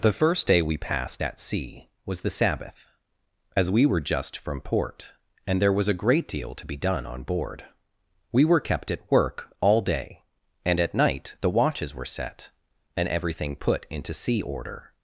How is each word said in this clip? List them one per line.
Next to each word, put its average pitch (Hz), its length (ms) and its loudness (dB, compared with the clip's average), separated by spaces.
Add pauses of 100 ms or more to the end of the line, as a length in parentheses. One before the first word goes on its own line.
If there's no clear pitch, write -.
The 110 100 6
first 160 360 2
day 87 160 6
we 78 140 0
passed - 460 -4
at - 200 -4
sea - 480 -4 (160)
was 95 160 -4
the 104 80 -2
Sabbath. - 580 -2 (720)
As 92 120 4
we 113 160 6
were 107 140 2
just 71 380 -2
from 69 240 -6
port, - 500 -4 (340)
and 95 160 0
there 101 120 4
was 98 160 2
a 101 40 2
great 117 320 2
deal 62 300 -6
to - 100 -14
be 71 120 -6
done 82 280 -2
on 60 200 -8
board, 73 400 -4 (680)
we 135 140 4
were 160 160 4
kept - 300 -2
at - 200 -4
work 85 480 2
all 104 220 4
day, 82 400 -4 (420)
and 87 160 2
at 85 140 0
night 98 460 -2
the 92 100 0
watches 110 460 0
were 64 100 -8
set, - 460 -6 (460)
and 87 100 0
everything 80 480 -2
put - 340 -2
into 78 240 -6
sea 120 300 0
order. - 480 -8 (120)